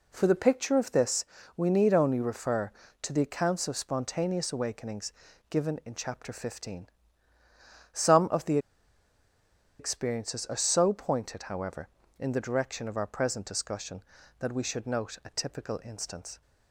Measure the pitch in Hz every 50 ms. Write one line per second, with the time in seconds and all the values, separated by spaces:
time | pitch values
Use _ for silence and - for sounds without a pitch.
0 | _ _ - - 196 185 185 180 - 254 262 - - - 269 269 240 - - 143
1 | 123 - - - - _ - - - - _ - 175 180 185 196 208 214 190 170
2 | 151 139 131 123 120 120 110 - - 131 120 113 104 104 _ - - - _ _
3 | - - 143 147 139 - - - 175 170 185 175 - - 135 - - - 143 131
4 | 127 - - 170 170 180 185 180 165 - - 123 123 117 110 - - 113 107 104
5 | - - _ - - - - _ _ _ - 156 147 160 156 147 _ - 120 -
6 | - 131 123 _ - - 120 - - 117 - - - 113 98 87 90 _ _ _
7 | _ _ _ _ _ _ _ _ _ _ _ _ - - - - - _ _ -
8 | - - 160 160 185 - - 165 - - 151 143 - _ _ _ _ _ _ _
9 | _ _ _ _ _ _ _ _ _ _ _ _ _ _ _ - - - - _
10 | - 120 117 117 110 - - 117 - - 120 - - - - 170 175 190 208 -
11 | - - 143 123 107 - - - - - 101 92 95 95 - - 85 _ _ _
12 | _ _ _ - - 135 123 127 113 120 120 131 131 - - - 117 110 104 110
13 | 104 - - - 131 123 - 113 98 - 98 - - - 107 101 - - 92 95
14 | - _ - - - - _ _ 139 120 123 127 120 - - 123 110 123 123 117
15 | 107 - - - _ - _ - - 135 - - - - 220 - - 120 117 101
16 | - - 87 87 90 - - - _ _ _ _ _ _